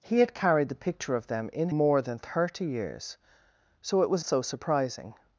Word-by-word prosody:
He 230 Hz, +2 st, +1 dB
had 245 Hz, -1 st, +6 dB
carried 155 Hz, -7 st, +3 dB
the 140 Hz, -, -10 dB
picture 170 Hz, -7 st, -2 dB
of 120 Hz, -1 st, -4 dB
them 110 Hz, -2 st, -4 dB
in 160 Hz, +3 st, -1 dB
more 150 Hz, -3 st, +4 dB
than 120 Hz, -2 st, -7 dB
thirty 175 Hz, +8 st, -2 dB
years, 125 Hz, -8 st, -6 dB, 0.6 s
so 195 Hz, -2 st, +2 dB
it -, -, +2 dB
was 180 Hz, -4 st, +1 dB
so 130 Hz, -, +1 dB
surprising. 135 Hz, -3 st, -2 dB
150 Hz, 190 wpm, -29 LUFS, 125-175 Hz, 0.6 s, had